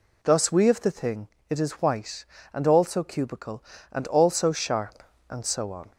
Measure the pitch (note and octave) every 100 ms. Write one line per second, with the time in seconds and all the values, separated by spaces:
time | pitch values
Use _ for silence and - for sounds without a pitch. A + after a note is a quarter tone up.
0 | _ _ - D#3 - E3+ A3 A3+ G3+ -
1 | B2 G#2+ G#2+ _ _ D3+ D#3 - D#3 A2+
2 | - - - - - - D3 D#3+ F3+ F#3
3 | D#3+ - B2+ B2 - G#2+ _ - _ -
4 | C3 D3 E3+ - E3 D#3+ - A#2 G#2 _
5 | _ _ _ B2 A2+ - G#2 F#2 E2